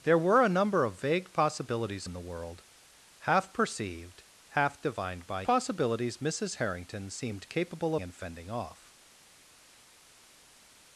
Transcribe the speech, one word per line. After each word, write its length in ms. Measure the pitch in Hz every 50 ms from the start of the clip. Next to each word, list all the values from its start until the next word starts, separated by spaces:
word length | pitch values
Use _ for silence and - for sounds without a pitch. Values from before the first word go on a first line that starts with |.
| -
There 140 | 151 165
were 240 | 165 160 180 208 254
a 80 | 254 208
number 340 | 180 180 202 208 196 175 135
of 160 | 110 95 -
vague 320 | - 139 160 185 185 -
possibilities 760 | - - 156 - - - 135 - 120 113 117 101 98 95
in 120 | - 92 87
the 120 | 90 87
world, 360 | 90 87 85 85 85 85 85 - - - - - - - - - - - -
half 340 | - - 156 190 185 -
perceived, 720 | - - 220 - - - 110 95 85 82 85 87 - - - - - - - -
half 320 | - 147 143 139 - -
divined 460 | - 151 113 110 95 92 90 90 85
by 180 | - 101 95 98
Possibilities 760 | - 240 254 - - 214 180 147 117 113 113 120 120 - -
Missus 360 | 135 156 156 - 220 185 -
Harrington 560 | - 127 104 90 87 87 - - 101 98 95
seemed 360 | - - 135 117 104 98 -
capable 480 | - - 160 175 175 - 160 170 160 160 147
and 160 | 92 90 87
fending 340 | - 92 85 85 85 82 92
off. 460 | 113 120 98 78 - - - - - - - - - - - - - - - - - - - - - - - - - - - - - - - - - - - - - - - - - - - - -